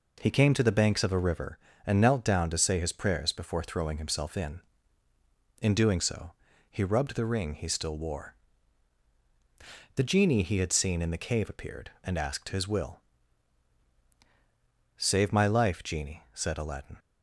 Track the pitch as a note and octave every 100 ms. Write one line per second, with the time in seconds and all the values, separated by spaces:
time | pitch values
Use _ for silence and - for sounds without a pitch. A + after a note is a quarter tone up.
0 | _ - A2+ A#2 C#3+ C3+ A2+ G2+ G#2+ G2+
1 | G2+ F#2 F2+ E2 C#2 - _ _ - G2+
2 | A#2 C3+ A2 F#2+ E2+ D#2+ - F#2 E2+ -
3 | G#2 D#2+ D2 - - E2+ - F#2 D#2 D2+
4 | D2+ - D2 - D2+ E2+ _ _ _ _
5 | _ _ _ _ _ _ A2 G2+ A2 F2+
6 | - - F2 _ _ _ _ - F#2+ G#2+
7 | C#3+ - A2+ A#2 D#2+ D#2 E2+ - D#2+ D#2
8 | D#2+ C#2+ - _ _ _ _ _ _ _
9 | _ _ _ _ _ _ - - - -
10 | C3 F#3+ G3+ A2+ F2+ G2+ F2+ - F#2+ E2+
11 | E2 E2 - A#2 - - - B1+ - _
12 | - F2 C#2+ - - F#2+ F#2 G#2 C2 -
13 | _ _ _ _ _ _ _ _ _ _
14 | _ _ _ _ _ _ _ _ _ _
15 | - F#2+ G2+ G#2 G#2 A2+ A#2 - - D#2
16 | D2 E2 _ - F2+ D#2 D2 C#2 - -
17 | _ _